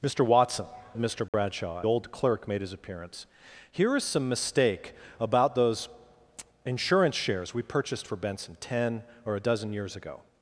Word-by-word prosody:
"Mister 140 0 +2
Watson," 125 0 +5 0.3
Mister 115 -1 -2
Bradshaw, 95 -3 -3
old 115 +1 +1
clerk 120 -5 0
made 100 -2 -2
his 95 -1 -7
appearance, 90 -3 -12 0.5
"here 220 +10 +3
is 280 - +1
some 140 -5 0
mistake 120 -2 +1 0.3
about 120 +2 +4
those 120 -4 +2 0.8
Insurance 160 +5 +3
shares 90 +1 -2
we 120 - -2
purchased 135 -3 -3
for - - -6
Benson 100 -4 -7
ten 120 -2 -2 0.2
or 105 -2 -2
a - - -5
dozen 110 -1 -1
years 100 -3 -6
ago. - - -12
115 Hz, 155 wpm, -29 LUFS, 100-125 Hz, 0.8 s, Watson